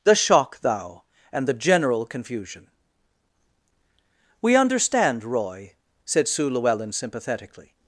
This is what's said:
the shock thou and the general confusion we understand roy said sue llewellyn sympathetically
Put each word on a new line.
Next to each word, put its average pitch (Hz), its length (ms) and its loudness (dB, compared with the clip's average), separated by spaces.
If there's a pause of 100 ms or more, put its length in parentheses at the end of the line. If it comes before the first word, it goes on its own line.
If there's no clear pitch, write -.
the 208 120 8
shock 165 460 2
thou 92 420 -6 (280)
and 135 160 -4
the 135 60 0
general 127 520 2
confusion 113 640 -12 (1700)
we 240 140 4
understand 240 680 2
roy 101 500 -6 (320)
said 151 220 0
sue 147 220 -2
llewellyn 113 440 -2
sympathetically 110 840 -10 (120)